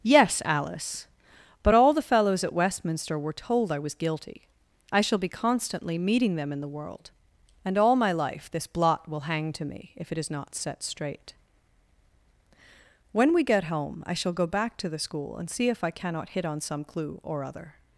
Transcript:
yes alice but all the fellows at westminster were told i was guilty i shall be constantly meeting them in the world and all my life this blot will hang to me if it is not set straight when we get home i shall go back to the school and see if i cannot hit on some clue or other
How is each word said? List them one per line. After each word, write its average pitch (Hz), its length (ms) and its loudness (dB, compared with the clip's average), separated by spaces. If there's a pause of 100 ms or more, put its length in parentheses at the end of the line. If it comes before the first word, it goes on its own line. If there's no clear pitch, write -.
yes 247 420 6
alice - 600 -4 (560)
but 208 140 6
all 254 200 8
the 302 160 0
fellows 202 360 4
at - 80 -4
westminster 165 640 -2
were 151 140 -4
told 240 360 0
i 147 100 0
was 147 160 -6
guilty - 480 -6 (500)
i 202 80 4
shall 214 180 2
be 180 80 -2
constantly 180 720 -2
meeting 202 380 2
them 147 160 -4
in 143 80 -6
the 143 100 -10
world - 400 -12 (540)
and 190 120 0
all 233 200 6
my 214 160 4
life 147 360 -4
this 160 160 -6
blot 165 440 2
will 151 180 -6
hang 156 240 -2
to 151 140 -8
me - 320 -12
if - 160 -10
it 160 40 -4
is 160 140 -6
not 143 240 -8
set - 300 -8
straight - 480 -10 (1800)
when 254 220 6
we 339 100 4
get 208 220 4
home 156 420 -4
i 175 60 -4
shall 175 180 -2
go 175 160 0
back 208 300 -4
to 190 120 -6
the 156 100 -6
school - 380 -8
and 170 120 -8
see 240 180 -2
if 240 160 -2
i 170 80 -2
cannot 165 380 -6
hit 180 160 -4
on 151 160 -4
some 147 240 -6
clue 151 360 -8
or 147 220 -6
other 151 320 -12 (240)